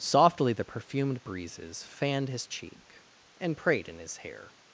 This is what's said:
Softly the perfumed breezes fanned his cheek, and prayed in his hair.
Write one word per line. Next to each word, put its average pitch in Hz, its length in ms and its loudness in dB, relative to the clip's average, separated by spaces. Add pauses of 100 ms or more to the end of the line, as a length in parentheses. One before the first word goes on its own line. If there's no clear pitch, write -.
Softly 143 480 6
the 104 140 0
perfumed 135 600 -2
breezes 85 580 -10
fanned 139 460 -2
his 127 180 -6
cheek, - 540 -14 (340)
and 165 220 -2
prayed 127 320 2
in 82 100 -14
his 82 240 -12
hair. 64 300 -14 (200)